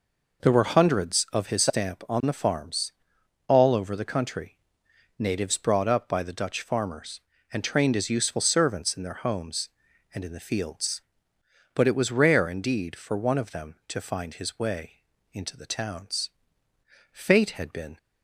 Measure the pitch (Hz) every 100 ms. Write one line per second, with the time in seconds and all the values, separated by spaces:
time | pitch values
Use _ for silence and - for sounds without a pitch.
0 | _ _ _ _ 135 123 107 165 170 117
1 | 87 - - 110 101 104 - - 98 92
2 | - 113 135 - 110 80 78 - - _
3 | _ _ _ _ - 131 131 117 95 101
4 | 110 135 123 - 82 _ _ _ _ _
5 | _ - 104 92 98 - - 101 98 120
6 | _ 92 87 87 95 - - 117 101 78
7 | - - _ _ _ 113 - 147 139 110
8 | - 117 - 123 - 165 156 95 - -
9 | 90 90 123 101 82 - - _ _ _
10 | _ - 87 87 - 107 80 76 - -
11 | _ _ _ _ _ _ _ - 127 131
12 | 120 120 156 143 85 92 110 120 87 -
13 | - 104 120 139 113 80 78 - - -
14 | - 95 85 - 87 - 113 87 80 _
15 | _ _ _ 104 92 - 76 - 110 85
16 | 101 - - _ _ _ _ _ _ _
17 | _ - - 202 208 - 78 - 78 78
18 | _ _